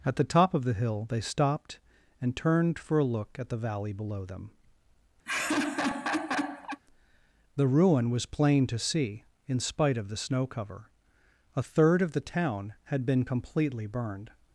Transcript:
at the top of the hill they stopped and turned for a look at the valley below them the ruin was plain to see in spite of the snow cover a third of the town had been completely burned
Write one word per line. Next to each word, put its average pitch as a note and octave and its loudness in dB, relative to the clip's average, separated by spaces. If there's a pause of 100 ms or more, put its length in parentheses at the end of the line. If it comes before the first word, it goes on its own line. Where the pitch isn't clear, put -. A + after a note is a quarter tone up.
at D3 -2
the D3+ 2
top F3 4
of C#3 0
the B2 0
hill G#2+ -2
they A#2 -2
stopped - -2 (400)
and B2 -2
turned E3 2
for - -2
a D3 4
look A#2 -4
at B2+ -10
the A#2+ -4
valley G#2+ -4
below G2+ -6
them F#2 -14 (3000)
the C#3 2
ruin C3+ 4
was A#2+ -2
plain C#3+ 4
to A#2 -4
see A2 -4 (220)
in B2+ -2
spite C#3 0
of G2+ -6
the G#2+ -8
snow C3 -2
cover G#2 -10 (680)
a C3 -2
third E3+ 6
of E3+ 0
the D3 0
town G#2+ -4 (100)
had C3+ -2
been B2+ 4
completely A#2+ -2
burned G#2+ -6 (240)